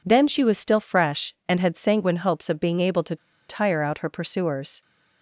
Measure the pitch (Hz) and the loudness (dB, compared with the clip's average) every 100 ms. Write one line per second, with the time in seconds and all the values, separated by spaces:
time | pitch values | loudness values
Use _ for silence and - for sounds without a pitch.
0 | 180 240 285 - 247 202 - 214 - 190 | 4 4 4 2 2 0 0 0 2 2
1 | 156 147 - _ - 180 180 170 - 214 | 2 -2 -8 _ -2 0 0 0 0 2
2 | 180 170 185 160 - 156 175 170 180 180 | 0 0 -2 -2 -4 -2 0 0 0 0
3 | 165 165 _ _ - - 208 160 147 151 | -4 -8 _ _ -16 -2 0 0 -2 -4
4 | 160 - 165 - 175 139 139 - _ _ | -8 -6 -6 -2 -2 -4 -6 -12 _ _
5 | _ _ | _ _